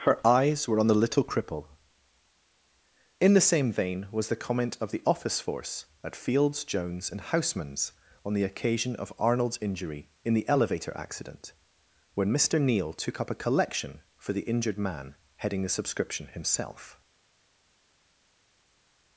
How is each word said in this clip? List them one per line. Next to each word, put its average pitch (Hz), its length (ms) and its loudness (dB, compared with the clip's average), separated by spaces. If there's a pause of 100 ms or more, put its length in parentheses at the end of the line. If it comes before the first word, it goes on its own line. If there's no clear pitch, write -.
Her 131 200 4
eyes 135 420 4
were 110 120 2
on 110 80 6
the 107 160 6
little - 200 4
cripple. - 440 -4 (1500)
In 202 160 8
the 190 60 8
same 143 300 4
vein 95 400 -2
was 110 180 -2
the 113 120 -2
comment 123 400 -2
of 107 80 -4
the - 160 -4
office - 340 0
force - 460 -6 (180)
at 82 120 -8
Fields, 143 480 0
Jones 90 480 -4
and 101 100 -8
Houseman's 82 720 -2 (340)
on 104 80 -2
the 101 100 2
occasion 113 520 -2
of - 240 -8
Arnold's 120 420 2
injury 87 480 -6 (160)
in 113 80 2
the 110 160 2
elevator 113 480 2
accident, - 560 -12 (640)
when 98 160 2
Mister 147 260 2
Neal 110 360 2
took - 280 -6
up 117 80 -4
a 110 60 -2
collection - 680 -2 (140)
for - 160 -6
the 98 160 -2
injured 113 300 0
man, 78 380 -4 (200)
heading 95 280 -2
the 92 60 -4
subscription - 580 -4
himself. - 760 -6 (2250)